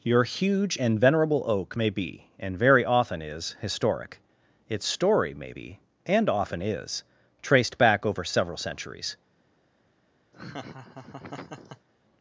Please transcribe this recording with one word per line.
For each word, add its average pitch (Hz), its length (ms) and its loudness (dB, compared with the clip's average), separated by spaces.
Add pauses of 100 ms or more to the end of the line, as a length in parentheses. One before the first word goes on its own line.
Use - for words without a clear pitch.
Your 120 200 6
huge 196 560 0
and 113 200 2
venerable 151 480 4
oak 98 320 -2
may 113 140 0
be, 92 400 -6 (100)
and 95 200 -6
very 123 260 6
often 110 380 0
is, 76 400 -10
historic; 92 580 -2 (480)
its 107 180 -6
story 156 460 0
may 67 220 -12
be, 65 260 -14 (260)
and 202 240 0
often 101 340 -2
is, 92 420 -6 (380)
traced - 360 4
back 107 260 6
over 98 200 -2
several 87 340 -2
centuries. - 580 -10 (3000)